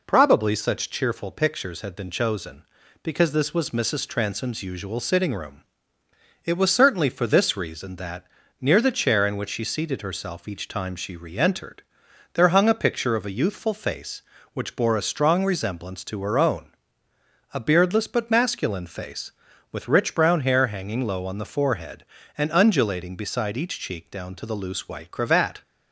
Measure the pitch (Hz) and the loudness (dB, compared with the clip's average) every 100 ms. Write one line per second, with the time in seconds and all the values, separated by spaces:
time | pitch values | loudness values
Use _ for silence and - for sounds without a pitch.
0 | - 214 285 139 107 107 - 107 - - | 4 4 6 6 4 0 0 -2 -4 -2
1 | 123 - 98 - 156 - 95 - 98 90 | -2 -2 -8 0 -2 0 -10 -8 -8 -8
2 | 92 - 117 107 78 71 _ _ _ _ | -8 -2 0 0 -6 -16 _ _ _ _
3 | - 151 170 151 151 170 - 117 113 147 | -8 2 2 4 0 -2 -2 -2 -2 -4
4 | - - 104 101 127 113 92 90 98 117 | -4 -2 -2 -2 -6 -6 -6 -6 -6 -6
5 | - 185 180 101 73 69 _ _ _ _ | 0 0 0 -2 -6 -14 _ _ _ _
6 | _ _ _ _ - 170 190 - 269 196 | _ _ _ _ -4 0 2 6 4 4
7 | 143 - 117 147 - - 82 80 95 90 | 0 0 4 4 4 -4 -6 -6 -10 -8
8 | 87 90 _ _ _ _ 127 185 127 - | -8 -8 _ _ _ _ 4 4 4 0
9 | - 107 101 101 101 - 110 - 160 135 | 2 4 4 0 -4 -4 -4 -4 -4 -4
10 | 98 - 92 85 - 101 - 107 92 90 | -4 -6 -8 -8 -8 -10 -6 -4 -4 -6
11 | - 85 82 92 170 180 - - _ _ | -8 -10 -10 0 0 0 -10 -18 _ _
12 | _ - _ - 175 185 214 220 123 - | _ -20 _ 2 4 6 4 4 2 0
13 | 123 110 98 98 147 - 220 202 - 71 | 0 0 -2 0 0 0 -4 -2 -4 -4
14 | - - _ - _ - 120 - 117 110 | -10 -14 _ -20 _ -8 -6 0 2 2
15 | - - 151 180 190 180 104 85 87 92 | -2 2 2 4 0 0 -2 -4 -8 -10
16 | - 101 101 120 160 90 - _ _ _ | -8 -4 0 2 2 0 -8 _ _ _
17 | _ _ _ _ _ 139 117 160 180 214 | _ _ _ _ _ -4 4 4 6 2
18 | - 240 233 233 247 - 123 98 87 - | 0 -4 2 2 2 0 -2 -2 -6 -10
19 | 80 71 - _ _ _ _ 107 - 151 | -10 -12 -14 _ _ _ _ -8 2 2
20 | - - 160 170 131 131 127 101 95 117 | 2 2 4 4 2 2 2 -2 -4 -2
21 | 117 92 92 98 101 - 143 98 78 71 | -2 -2 -4 -6 -4 0 0 0 -4 -14
22 | _ - - - 151 165 220 165 107 92 | _ -20 -18 -6 0 4 6 6 2 0
23 | 85 92 107 - 104 107 - - - 87 | -6 -8 -4 -4 -2 -4 -6 -8 -8 -8
24 | _ 98 90 92 110 104 95 92 - 87 | _ -10 -10 -10 -6 -4 -4 -6 -8 -12
25 | 82 - 120 170 156 - _ _ _ | -10 -6 0 2 0 -6 _ _ _